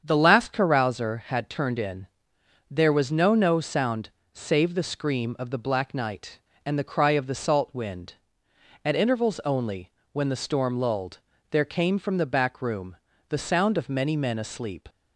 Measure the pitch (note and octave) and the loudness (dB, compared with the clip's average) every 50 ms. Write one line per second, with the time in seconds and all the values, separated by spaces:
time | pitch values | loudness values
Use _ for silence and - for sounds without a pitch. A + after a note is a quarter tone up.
0 | - D3+ D#3 D3 D#3 E3+ G3 A#3 - - - - G3+ E3 D3+ C3+ C3 B2+ A#2+ A#2+ | 0 2 2 6 8 8 8 6 6 0 0 0 2 4 6 4 4 2 0 -2
1 | A#2 A2 A2 A#2 - - C3+ A#2+ A2+ _ - - D3 B2+ A#2+ A#2 G#2+ G2 F#2 F#2+ | -4 -4 -4 -6 -6 -4 -4 -4 -4 _ -6 -4 -2 -2 -2 -2 -4 -4 -6 -10
2 | G2 _ _ _ _ _ _ _ _ _ _ _ _ _ C#3+ C#3+ D#3+ D#3 D3 D3 | -14 _ _ _ _ _ _ _ _ _ _ _ _ _ 0 2 4 4 4 2
3 | C#3 B2 D#3 D#3+ E3+ G3+ A3+ A3 G3+ E3+ E3+ E3 D#3 - - D3+ C3 A#2+ A2+ A2 | 0 0 0 2 4 4 4 4 4 4 2 0 -2 -2 -2 -2 0 0 -2 -4
4 | G#2 - _ _ _ _ _ - - - E3 D3 D#3+ F3 F3 F3+ E3 - - _ | -8 -12 _ _ _ _ _ -18 -2 2 4 4 4 2 0 -4 -4 -4 -8 _
5 | - D3+ C#3 B2 A#2 A#2+ A#2+ - B2+ A#2+ C3 A#2+ A2 C3 C3 B2+ C#3 _ - C#3 | -2 -2 -2 0 -2 -4 -6 -8 -8 -6 -6 -6 -2 -2 -2 -2 -2 _ -6 -6
6 | A#2 A2 G2+ - - - - _ _ _ _ _ _ C#3+ D3 C#3+ C#3 - - - | -4 -4 -6 -8 -14 -20 -20 _ _ _ _ _ _ -4 -2 -2 -4 -4 0 2
7 | D3 D3 D3+ D3 C3 C3 C3 - - - D3+ D3 B2+ - - B2+ A2+ G2+ F#2 F2+ | 4 4 4 2 0 -4 -8 -4 0 2 2 2 0 -2 -6 -8 -6 -6 -6 -10
8 | F2 - - _ _ _ _ _ _ _ _ _ _ _ - _ _ D3 D3 D3 | -12 -14 -18 _ _ _ _ _ _ _ _ _ _ _ -20 _ _ -2 0 2
9 | G#3 A#3+ C4 A3+ A#3 A3+ F#3 - - D3 C#3 C3 A#2+ A2 G2 F#2+ F2+ _ _ _ | 2 2 2 0 0 -2 -2 -2 -2 -2 -2 0 -2 -4 -6 -8 -10 _ _ _
10 | _ _ _ C#3+ C#3+ C#3 C3 - - - D3+ C#3 C3 B2+ B2 B2 B2+ A#2+ A2 G2+ | _ _ _ -4 -2 -2 -2 -4 -4 -4 -2 0 0 0 -2 -2 0 0 -2 -2
11 | F#2 F2+ - - _ _ _ _ _ _ - D3+ D3 - - - E3+ F3+ G3 G3 | -4 -10 -12 -18 _ _ _ _ _ _ 0 0 0 0 0 0 0 0 0 -2
12 | - G#3 F#3+ F3+ D#3+ B2+ C3+ C3+ B2+ B2+ _ - B2+ A#2+ A2 G2 F#2 F#2 F2 _ | -2 -2 -2 -2 -2 0 2 0 0 0 _ -4 -4 -4 -4 -4 -8 -10 -14 _
13 | _ _ _ _ _ _ D3+ C#3 - - F3+ E3+ F#3+ G#3+ G#3+ E3+ B2 - C3+ C3 | _ _ _ _ _ _ -6 -6 -2 0 2 2 2 2 0 -2 -4 -2 -2 -2
14 | C3+ D3+ D#3 D3+ C#3 B2 A2+ A2 A2 - - - B2 G#2+ F2+ D#2 _ - _ _ | 0 0 0 0 0 -2 -2 -4 -6 -8 -8 -8 -8 -8 -8 -10 _ -20 _ _
15 | _ _ _ | _ _ _